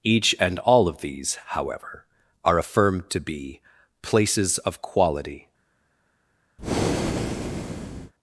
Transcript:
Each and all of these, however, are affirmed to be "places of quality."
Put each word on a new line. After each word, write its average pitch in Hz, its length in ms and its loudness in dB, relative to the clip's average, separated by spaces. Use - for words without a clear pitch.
Each 113 360 2
and 90 180 2
all 117 300 6
of 80 140 -4
these, 69 340 -6
however, - 580 -8
are 87 120 6
affirmed 92 520 2
to 90 100 -4
be 71 400 -10
"places 104 580 2
of - 220 -4
quality." 73 680 -2